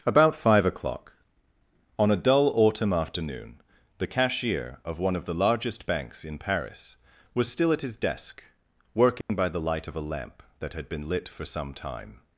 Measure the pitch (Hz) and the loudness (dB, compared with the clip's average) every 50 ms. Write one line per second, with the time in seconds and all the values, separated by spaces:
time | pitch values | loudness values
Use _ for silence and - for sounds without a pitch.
0 | _ 123 107 147 156 160 151 - - 117 107 104 87 90 - - - 65 60 - | _ 4 6 6 6 6 4 2 4 6 6 6 6 4 -2 -2 -6 -6 -6 -6
1 | _ - _ _ _ _ _ _ _ _ _ _ _ _ _ _ _ _ _ - | _ -18 _ _ _ _ _ _ _ _ _ _ _ _ _ _ _ _ _ 2
2 | 107 107 104 90 - 127 135 139 143 139 - 113 110 110 107 - 113 104 92 82 | 4 4 4 4 4 4 4 6 4 4 6 6 6 6 4 2 -2 0 0 0
3 | 80 - - 87 80 76 65 60 55 55 58 - _ _ _ _ _ _ _ _ | -2 -2 -6 -8 -6 -6 -8 -10 -12 -16 -18 -20 _ _ _ _ _ _ _ _
4 | 95 87 - 127 127 127 - - - 120 92 71 60 62 67 - _ 82 82 80 | -8 -4 0 0 0 0 0 -2 -2 -2 -2 -2 -4 -8 -14 -12 _ -8 -6 -2
5 | 92 95 92 90 82 - 85 82 95 107 117 113 117 120 - - - - 87 76 | 0 0 0 -2 -4 -4 -2 2 2 2 2 0 -2 -6 -6 -6 -4 -4 -4 -4
6 | 65 58 - - - 78 76 71 - 101 98 87 65 53 - - - - - _ | -4 -8 -14 -12 -10 -10 -10 -8 -4 -2 -2 -2 -4 -6 -12 -14 -14 -14 -16 _
7 | _ _ _ _ _ _ _ 123 120 - - - 170 165 156 156 143 127 110 - | _ _ _ _ _ _ _ 0 0 0 2 2 2 2 2 0 -2 -8 -6 -4
8 | - 87 65 - - - - - - _ _ _ _ _ _ _ _ _ _ 107 | -2 -2 -2 -4 -6 -8 -8 -12 -20 _ _ _ _ _ _ _ _ _ _ 4
9 | 120 123 120 - - - 104 92 92 90 80 87 80 80 80 80 - 78 71 80 | 4 4 4 0 -6 -4 -2 0 0 0 0 -2 -2 0 -2 -2 -4 -6 -8 -6
10 | 76 76 78 73 60 - _ - _ _ _ _ - 80 - 80 73 - 85 76 | -6 -4 -6 -6 -8 -10 _ -20 _ _ _ _ -10 -8 -8 -10 -8 -6 -8 -8
11 | 73 78 90 87 - - - - 78 - - 80 73 69 67 - - 69 64 55 | -4 -2 -4 -4 -4 -6 -12 -8 -6 -6 -4 -4 -6 -6 -10 -10 -10 -8 -10 -10
12 | 52 53 58 - _ _ _ | -12 -16 -20 -20 _ _ _